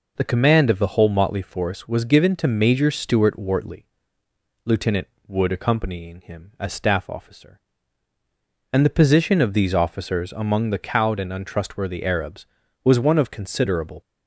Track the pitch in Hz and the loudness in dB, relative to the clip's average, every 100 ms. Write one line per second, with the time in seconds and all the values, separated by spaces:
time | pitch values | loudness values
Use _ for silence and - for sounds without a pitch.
0 | _ - 131 120 135 160 131 98 101 - | _ -8 -2 2 4 4 4 0 0 2
1 | 107 98 98 101 90 92 87 - - 117 | 2 4 0 -2 -6 -6 -6 -6 -6 -4
2 | 117 147 180 185 120 107 110 127 147 - | 2 2 2 0 0 2 2 2 0 -2
3 | - 113 107 - 95 95 85 85 _ _ | -2 2 2 0 -4 -4 -4 -16 _ _
4 | _ _ _ _ _ _ - 110 113 98 | _ _ _ _ _ _ -2 0 0 -2
5 | - _ - 95 92 92 - 113 95 87 | -6 _ -6 -2 0 0 -2 -2 -2 -8
6 | 85 87 - 82 95 _ 98 - 107 98 | -12 -18 -18 -18 -18 _ -10 -4 0 0
7 | - - _ - - 98 _ _ _ _ | -2 -12 _ -20 -20 _ _ _ _ _
8 | _ _ _ _ _ _ _ 135 147 - | _ _ _ _ _ _ _ 2 2 4
9 | 147 156 - 190 117 101 92 90 85 - | 6 4 4 2 2 2 2 2 0 -4
10 | - 90 90 - 107 104 113 101 - 117 | -6 -6 -6 -6 -2 0 0 -4 -2 0
11 | 110 104 92 95 92 - 95 - 95 90 | 0 -2 -6 -8 -4 -4 -4 -6 -6 -4
12 | 92 87 73 90 - _ _ _ 127 123 | -2 -2 -4 -12 -20 _ _ _ 2 4
13 | 135 160 127 - 95 - 120 85 80 78 | 2 0 -2 -6 -10 -4 -2 -2 -6 -12
14 | _ _ | _ _